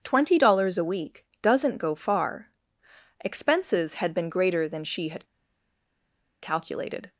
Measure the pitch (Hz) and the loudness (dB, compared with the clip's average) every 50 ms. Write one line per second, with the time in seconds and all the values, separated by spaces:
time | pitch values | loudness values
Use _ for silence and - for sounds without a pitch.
0 | _ - - 262 294 - 349 330 269 220 196 190 190 190 180 196 170 165 196 190 | _ 2 2 2 4 4 4 6 6 6 6 4 2 0 0 -2 -2 -2 -2 -4
1 | 156 - _ - _ _ _ _ - 208 247 269 311 269 220 - - 156 156 - | -6 -8 _ -20 _ _ _ _ 2 2 4 4 2 -2 -2 -2 -4 -4 -4 -4
2 | - - 202 185 156 - - - 214 _ _ _ _ _ _ _ _ _ - - | -2 0 0 0 0 -2 -6 -10 -16 _ _ _ _ _ _ _ _ _ -20 -20
3 | _ _ _ _ - 196 - - - - 311 359 370 - 220 175 165 151 - - | _ _ _ _ -10 -6 -6 -2 2 2 2 2 2 0 0 0 0 -2 -4 -4
4 | 190 170 165 180 170 165 - 185 185 185 175 165 160 156 160 156 156 - - - | -4 -2 -2 -2 -4 -2 0 2 2 2 2 0 -2 -2 -4 -8 -8 -6 -6 -6
5 | 165 156 160 - - _ _ _ _ _ _ _ _ _ _ _ _ _ _ _ | -6 -6 -8 -10 -16 _ _ _ _ _ _ _ _ _ _ _ _ _ _ _
6 | _ _ _ _ _ _ _ _ - - 160 165 160 - - - - - - - | _ _ _ _ _ _ _ _ -6 -4 -4 -4 -4 -6 -8 -8 -6 -8 -8 -10
7 | - 185 _ | -12 -14 _